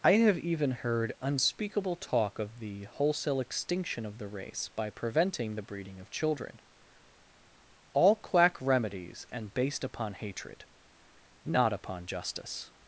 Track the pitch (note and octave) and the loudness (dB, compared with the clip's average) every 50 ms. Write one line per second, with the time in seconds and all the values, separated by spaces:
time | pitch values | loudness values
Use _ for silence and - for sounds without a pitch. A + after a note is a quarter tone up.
0 | - D#3+ G3 A3 A#3 A3 F#3 E3+ - E3+ E3+ D3+ D3+ C3+ B2+ - - A#2+ A#2 A#2 | 6 6 6 8 6 6 4 4 0 -2 0 2 2 0 0 0 0 0 0 0
1 | A2+ A2+ - - C3 C#3 D3 C3+ - - - - G#3+ G3+ - G#3+ F#3 F#3+ F3 - | 0 -2 -4 -4 -2 -2 0 2 0 0 0 -2 -6 -2 -2 -2 -2 -2 -4 -6
2 | - - - A#2+ A2 G2+ - - G#2+ G#2+ A2+ A#2+ A2+ G#2 G2+ G2+ G2+ G2+ - - | -4 0 2 2 2 2 -2 -4 -6 -6 -6 -8 -8 -8 -6 -8 -10 -12 -2 2
3 | C#3+ D3+ D3+ - - D#3 C#3 C3+ B2 - - - - - F3 F#3 F3 - - - | 2 2 2 0 -2 -2 0 -2 -2 -4 -6 -6 -2 -2 -2 -2 -2 -4 -4 -6
4 | A2 G#2+ G#2 B2 G#2+ G2+ G#2 G2 F#2+ - - - - - - - G#2+ G#2+ - - | -6 -6 -8 -8 -10 -8 -8 -8 -8 -8 -8 -8 -8 -6 -4 -4 -4 -4 -4 -4
5 | - A#2 A2+ D3+ F3+ G3 - - A#2 A2 G#2+ G#2+ G2 - G#2 G2 F#2+ G2 F#2+ F#2 | -4 2 2 4 2 2 0 -2 -4 -4 -4 -6 -6 -6 -8 -8 -8 -10 -12 -14
6 | F#2 - - - D#3 D#3 D3+ - - - - - - - - - - - - - | -14 -10 -4 -2 0 0 0 -2 -4 -10 -12 -18 -20 -20 -20 -20 -20 -20 -20 -20
7 | - - - - - - - - - - - - - - - - _ - - C#3 | -20 -20 -20 -20 -20 -20 -20 -20 -20 -20 -20 -20 -20 -20 -20 -20 _ -2 2 6
8 | D#3+ G3 A3 - - - - F3 E3+ F3+ - - C3 C3+ C3 B2+ A2+ G2+ G2+ F#2 | 6 6 6 6 -2 2 6 6 6 6 4 0 2 4 4 4 4 0 -4 -6
9 | F2 F2 - - - - - A#2+ A2 G2+ - B2+ B2+ C#3+ C#3 - - B2 - - | -8 -10 -12 -14 -14 -10 -8 -8 -8 -4 0 0 0 0 0 -4 -6 -6 -4 -4
10 | A2+ G#2+ G2+ - A2+ G#2 F#2+ - - - - - - - - - - - - - | -4 -4 -4 -6 -8 -8 -6 -8 -12 -12 -14 -16 -20 -20 -20 -20 -20 -20 -20 -20
11 | - - - - - - - - - - E3 - B2 A2 G#2+ F#2+ - - F#2+ F2+ | -20 -20 -20 -20 -20 -20 -20 -12 -6 0 2 4 4 2 2 -2 -6 -8 -8 -8
12 | F2 F2 F#2+ F2+ F2 - - - - - - - - - - - - | -6 -6 -6 -6 -6 -6 -8 -8 -10 -10 -12 -12 -12 -14 -20 -20 -20